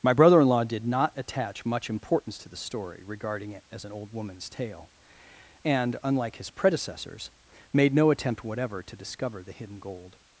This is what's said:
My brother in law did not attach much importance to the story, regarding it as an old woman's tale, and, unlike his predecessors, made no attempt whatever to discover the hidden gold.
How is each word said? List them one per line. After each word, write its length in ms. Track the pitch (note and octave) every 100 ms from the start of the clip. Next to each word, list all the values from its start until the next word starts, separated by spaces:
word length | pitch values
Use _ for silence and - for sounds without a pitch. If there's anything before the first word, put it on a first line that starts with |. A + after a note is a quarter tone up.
My 100 | C3
brother 280 | B2 E3 F3
in 60 | C3+
law 160 | A#2+
did 220 | A#2 A2
not 280 | A#2 B2+ D3+
attach 480 | - - C#3 A2 -
much 260 | A#2 A#2+ -
importance 500 | G#2+ - D#3+ - -
to 100 | -
the 60 |
story, 480 | F2 - A#2 F#2 F2
regarding 460 | F#2 G#2 G#2+ G#2+ G#2
it 120 | G2+ _
as 140 | G#2+
an 60 | G2+
old 200 | G#2 G#2
woman's 380 | A2+ G#2 F#2 -
tale, 400 | - A#2 E2+ D#2 _ _ - - - - _
and, 340 | D#3 C#3 B2 A#2+
unlike 340 | C#3 C3+ A#2 -
his 120 | G#2
predecessors, 800 | - F#3+ E3 - E2+ - - - _ _ - -
made 220 | C#3+ C#3
no 160 | C#3 D#3
attempt 340 | D3 C3 A2+
whatever 380 | A2+ A2 B2 G2
to 140 | -
discover 480 | G2 G2 - B2+ G#2
the 80 | F#2
hidden 280 | - G#2+ G2+
gold. 380 | G2 F#2 F2+ - _ _